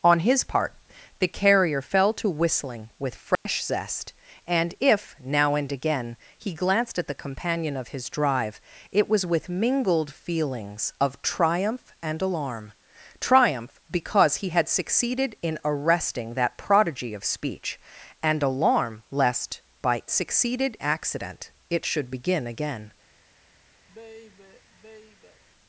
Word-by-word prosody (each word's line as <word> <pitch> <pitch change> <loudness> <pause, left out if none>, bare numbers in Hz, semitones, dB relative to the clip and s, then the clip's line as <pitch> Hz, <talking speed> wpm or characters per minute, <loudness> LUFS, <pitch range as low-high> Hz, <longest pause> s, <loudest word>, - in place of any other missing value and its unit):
On 175 0 +8
his 255 +10 +4
part - - -1 0.4
the 185 - +3
carrier 185 -6 +4
fell 195 +8 +3
to 215 - -1
whistling 140 - -1
with 135 -3 -4
fresh - - -1
zest; - - -4 0.3
and 170 -1 +1
if 225 -6 +3
(now 145 +2 +3
and 145 -1 -1
again) 130 -4 -2 0.2
he 200 -6 -7
glanced 190 +8 +1
at 175 - -1
the 145 - -7
companion 155 +1 -3
of 125 -3 -7
his 130 -4 -6
drive, 130 -8 -1 0.3
it 210 +2 +3
was 205 -4 +2
with 170 0 0
mingled 185 - +1
feelings 130 -11 -4
of 140 -1 0
triumph 185 +8 0
and 155 -1 -4
alarm 135 - -4 0.5
triumph 230 - +4
because 175 +4 +3
he 195 - -4
had 170 -1 +2
succeeded 250 -1 +1
in 160 -2 -2
arresting 145 -5 0
that 125 -1 0
prodigy 170 - +2
of 105 -1 -10
speech, - - -3 0.4
and 155 -1 +2
alarm 130 -5 +1
lest 135 -3 0 0.2
(by - - +1
succeeded 250 0 +1
accident) 150 +2 -3 0.2
it 170 0 -1
should 145 -5 -1
begin 130 +3 -2
again. 120 -3 -6
155 Hz, 125 wpm, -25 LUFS, 135-190 Hz, 0.5 s, On